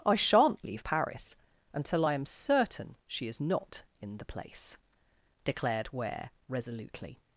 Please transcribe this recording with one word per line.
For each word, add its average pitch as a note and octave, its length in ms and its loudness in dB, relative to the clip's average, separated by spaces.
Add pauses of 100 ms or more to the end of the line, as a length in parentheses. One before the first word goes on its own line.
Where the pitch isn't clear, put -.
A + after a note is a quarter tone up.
"I G#3+ 100 6
shan't A#3 480 6
leave - 220 -10
Paris - 520 -2 (380)
until D#3+ 320 2
I D3+ 100 2
am C#3 120 -2
certain - 680 2 (100)
she - 220 -6
is A2+ 120 -4
not - 420 -2 (180)
in G#2 180 -10
the A2 80 -12
place," - 520 -10 (680)
declared A#2 480 -2
Ware - 380 -6 (180)
resolutely. A#2 720 -8 (160)